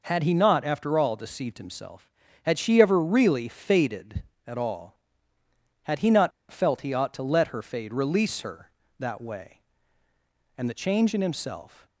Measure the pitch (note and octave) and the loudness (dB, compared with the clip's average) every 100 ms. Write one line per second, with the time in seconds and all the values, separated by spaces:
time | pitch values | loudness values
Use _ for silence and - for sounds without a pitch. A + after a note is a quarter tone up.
0 | - F3 D#3 E3+ G#3 D#3 D3 D3 D3 D#3 | -2 0 2 4 4 4 0 -4 0 0
1 | C3+ A2 A2+ - B2 - F#2 - F#2+ F2+ | 0 -2 -10 -8 -10 -10 -14 -14 -16 -18
2 | _ _ _ _ - D#3+ - A3+ G3+ F#3+ | _ _ _ _ -2 -2 4 6 6 6
3 | D#3+ A#3 A3+ C3 A#2 - - F#3+ C#3 G2+ | 2 4 4 2 -4 -12 0 2 2 -2
4 | G2 G#2+ - _ - A#2+ A#2+ F2+ F2 _ | -8 -10 -10 _ -12 -6 -4 -6 -14 _
5 | _ _ _ _ _ _ _ _ - D3+ | _ _ _ _ _ _ _ _ -6 0
6 | A3 G#3+ F3+ _ _ - F3 C3 C#3+ C3 | 4 4 4 _ _ -2 0 0 -4 -4
7 | C3+ - C3+ D#3+ D#3 A#2+ - A#2+ G#2+ A#2+ | -4 -6 0 0 0 -4 -8 -10 -6 -4
8 | C#3 F#3+ A3 - G#2+ E2 - _ _ _ | 0 0 0 -4 -10 -14 -20 _ _ _
9 | B2 G#2 A#2 G2+ D#2+ _ _ _ _ _ | -8 -8 -10 -12 -12 _ _ _ _ _
10 | _ _ _ _ _ - B2 A2+ F#3 G#3 | _ _ _ _ _ -8 -8 -4 -2 2
11 | A3+ G#3 F#3 - C3 E2+ D2 - _ _ | 2 2 -2 -4 -8 -10 -14 -20 _ _